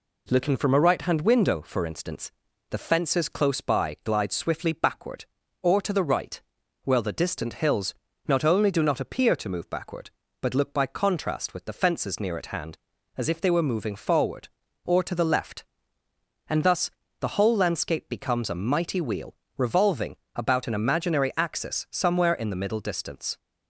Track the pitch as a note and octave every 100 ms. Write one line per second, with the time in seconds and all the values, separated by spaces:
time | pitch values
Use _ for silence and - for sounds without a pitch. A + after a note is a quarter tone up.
0 | _ _ - B2 D3 C3+ C3+ C3+ E3+ F3+
1 | - D#3+ E3+ B3 D3+ E2+ - G2+ E2 D#2
2 | - D2+ - _ _ _ _ G#2+ - E3
3 | E3+ F3 D#3 - C#3+ C3+ - G#2+ D#2+ D2+
4 | - G#2+ G#2 - - D#3+ E3+ D#3 C#3 -
5 | - - - _ _ _ F3+ G3 - G3
6 | D#3 A2+ - - _ _ _ _ - B2+
7 | G#2+ G2 F3+ - A#2 - D#3 A2+ F#2+ -
8 | _ _ - C3+ D#3 F#3 G#3 E3 D#3 C3+
9 | B2+ - B3+ E3+ G2+ F2 - D2 - -
10 | - _ _ _ B2 B2+ C#3+ D3 C3+ -
11 | G3+ F3+ - B1 - - - - F3+ E3+
12 | G2+ - G2 E2+ - F#2 D#2 E2 _ _
13 | _ - B2 E3 F#3 E3+ D#3 A2+ G#2 G2+
14 | - E3 A2+ - - _ _ _ - F3+
15 | F3+ E3+ D#3+ C3+ - - _ _ _ _
16 | _ _ _ _ _ D#3 E3 F3 - _
17 | _ _ B2 - G#3+ A3 F3 E3+ - E3
18 | _ A2 - A#2+ A2+ F2 G#2 D3+ F3 F#3+
19 | C#3 F2+ - _ _ - A#2+ F3 G#3 C3+
20 | E2 D2+ _ - A#2+ B2+ B2+ G#2+ A2+ D#3+
21 | F3 D3+ C3+ - E3 - - - - -
22 | F3 F3 F3 - A2 F#2 F#2+ A2 G#2 -
23 | - C#2 - - _ _